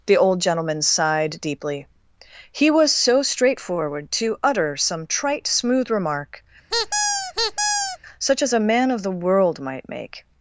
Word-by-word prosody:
The 200 Hz, -, +5 dB
old 185 Hz, -1 st, +3 dB
gentleman 165 Hz, -3 st, -1 dB
sighed 155 Hz, 0 st, +2 dB
deeply. 145 Hz, -2 st, -7 dB, 0.6 s
He 300 Hz, +2 st, +3 dB
was 305 Hz, -1 st, +5 dB
so 265 Hz, -3 st, +4 dB
straightforward 175 Hz, -, -2 dB
to 225 Hz, -1 st, -1 dB
utter 160 Hz, -, 0 dB
some 160 Hz, +2 st, -1 dB
trite, 285 Hz, 0 st, -1 dB
smooth 250 Hz, -1 st, +1 dB
remark, 150 Hz, -9 st, -4 dB, 1.8 s
such 275 Hz, +1 st, +1 dB
as 255 Hz, -4 st, 0 dB
a 220 Hz, -2 st, +2 dB
man 250 Hz, +3 st, +2 dB
of 235 Hz, -5 st, -3 dB
the 190 Hz, -2 st, -5 dB
world 180 Hz, -3 st, +1 dB
might 130 Hz, -1 st, -10 dB
make. -, -, -12 dB
185 Hz, 140 wpm, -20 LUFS, 155-250 Hz, 1.8 s, The